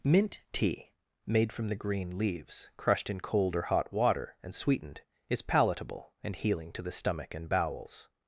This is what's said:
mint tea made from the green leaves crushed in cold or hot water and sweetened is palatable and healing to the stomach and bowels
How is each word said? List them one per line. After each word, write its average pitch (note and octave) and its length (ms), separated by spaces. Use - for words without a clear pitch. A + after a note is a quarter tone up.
mint F#3+ 380
tea - 420
made A2 280
from A2+ 140
the G#2 80
green F#2+ 420
leaves F#2 600
crushed - 320
in G2 120
cold F#2+ 340
or E2+ 80
hot - 300
water G2+ 500
and E2+ 100
sweetened - 480
is - 120
palatable - 720
and G2 120
healing E2+ 380
to - 100
the F2 80
stomach E2 420
and E2 160
bowels D#2+ 600